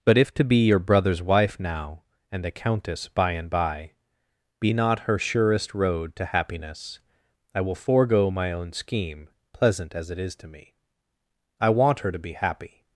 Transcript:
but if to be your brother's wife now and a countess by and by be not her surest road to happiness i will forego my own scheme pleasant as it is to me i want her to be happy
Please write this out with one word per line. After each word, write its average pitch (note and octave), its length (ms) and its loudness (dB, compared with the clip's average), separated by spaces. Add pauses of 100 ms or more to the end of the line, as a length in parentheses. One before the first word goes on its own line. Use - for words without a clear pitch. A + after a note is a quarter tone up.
but A#2 140 6
if C3+ 180 2
to D#3 80 2
be A#2+ 220 4
your G#2 140 6
brother's F#2 420 2
wife G2 380 2
now D#2+ 420 -8 (300)
and F2+ 140 -6
a F2 60 -4
countess - 560 -4
by F2+ 260 0
and E2+ 160 -8
by D#2+ 420 -4 (680)
be A2 140 2
not A2+ 280 0
her G#2 180 0
surest G#2+ 540 0
road F2 420 -2
to F#2+ 100 -6
happiness D#2+ 760 -6 (540)
i G2 80 -2
will F#2+ 140 -2
forego A2+ 560 4
my F#2 200 -2
own F2 220 -8
scheme D#2 560 -8 (240)
pleasant F#2 400 0
as E2+ 160 -8
it F2 80 -6
is F#2 200 -6
to - 100 -20
me D#2 260 -20 (840)
i A2 100 4
want C3 300 2
her G2 120 -2
to E2+ 80 0
be E2+ 140 -10
happy - 520 -6 (100)